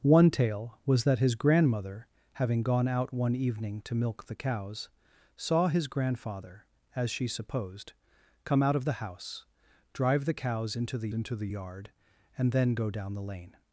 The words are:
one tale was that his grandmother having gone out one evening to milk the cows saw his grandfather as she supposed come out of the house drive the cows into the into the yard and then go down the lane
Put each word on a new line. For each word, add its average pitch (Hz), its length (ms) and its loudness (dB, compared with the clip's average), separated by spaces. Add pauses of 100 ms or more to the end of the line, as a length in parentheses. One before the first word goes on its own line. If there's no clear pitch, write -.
one 160 300 8
tale 113 540 -2
was 131 180 4
that 131 160 2
his 123 160 4
grandmother 113 720 2 (260)
having 117 300 0
gone 123 240 2
out 127 260 -2
one 120 220 0
evening 110 480 -4
to - 100 -8
milk 117 320 -2
the 113 100 -10
cows 107 540 -6 (480)
saw 170 300 0
his 156 200 0
grandfather 104 800 -4 (300)
as 123 160 -2
she 127 160 -4
supposed 101 680 -8 (500)
come 139 200 2
out 143 120 2
of 131 100 -2
the 143 80 -2
house - 520 -10 (480)
drive 135 320 2
the 160 80 0
cows 113 420 -4
into 120 220 -2
the 110 140 -4
into 113 240 -2
the 104 120 -4
yard 98 440 -8 (460)
and 127 160 2
then 127 200 4
go 110 160 0
down 98 260 -6
the 101 60 -6
lane 98 360 -10 (160)